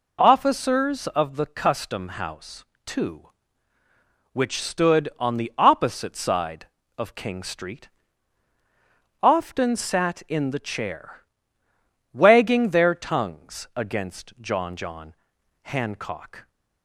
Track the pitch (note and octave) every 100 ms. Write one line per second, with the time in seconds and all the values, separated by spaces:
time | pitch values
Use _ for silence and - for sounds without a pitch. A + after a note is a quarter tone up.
0 | _ - G3 C4+ C#4 B3+ - C4 C#4 C4+
1 | - D3 C#3+ C3+ D3+ - F3 C#3 - G#2
2 | F#2 - E2+ D#2 - - _ _ - -
3 | C3+ D2+ - _ _ _ _ _ _ _
4 | _ _ _ C3 B2+ - - - E3 D#3
5 | C#3+ - A#2+ A#2 A#2 - A3 D#4 B2+ -
6 | F#2 - - F2+ E2 E2 - _ _ -
7 | A2+ - A2+ F#2 F2+ - F#2 F2+ - _
8 | _ _ _ _ _ _ _ _ _ _
9 | _ _ A#3 D#4+ - - B3 A#3 - F#3
10 | F3+ E3+ - D#3 C#3 C#3 - - G#2 E2
11 | - - _ _ _ _ _ _ _ _
12 | _ A#2+ F#3+ A#3 A3+ A#3+ A#3 E3+ F3 E3+
13 | - D3+ G2+ D2+ - - - - G#2+ A2
14 | F#2 - - - A2 G2+ F2 F2+ F#2 E2
15 | D#2 - _ _ _ _ - C#3 A2+ G2+
16 | - D#2 - - - _ _ _